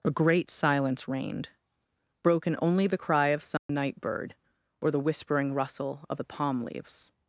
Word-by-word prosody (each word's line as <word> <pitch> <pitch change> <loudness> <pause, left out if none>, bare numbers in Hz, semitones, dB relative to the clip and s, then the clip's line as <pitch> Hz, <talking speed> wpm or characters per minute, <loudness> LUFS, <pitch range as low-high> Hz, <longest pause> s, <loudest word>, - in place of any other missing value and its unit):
A - - +3
great 165 +3 +4
silence 140 -4 +1
reigned, 130 0 -4 0.7
broken 170 -1 +3
only 180 +4 +4
the 190 - +1
cry 150 -5 +3
of 145 +1 +2
some 150 -1 -5
night 140 -2 -2
bird - - -5 0.4
or 155 - +2
the 145 - +2
whispering 145 -2 0
rustle 135 +2 -4
of - - -5
the - - -6
palm 135 -5 -2
leaves. - - -13
145 Hz, 165 wpm, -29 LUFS, 140-160 Hz, 0.7 s, great